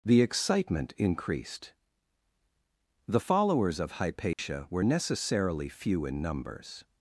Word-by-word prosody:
The 120 +2 +8
excitement 95 - 0
increased. 95 -5 -3 1.3
The 120 +3 +3
followers 165 - +3
of - - -4
Hypatia 70 0 -4
were 90 +2 0
necessarily 95 - +1
few 85 -1 -2
in 70 +2 -5
numbers. 75 -5 -7
90 Hz, 105 wpm, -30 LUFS, 75-120 Hz, 1.3 s, The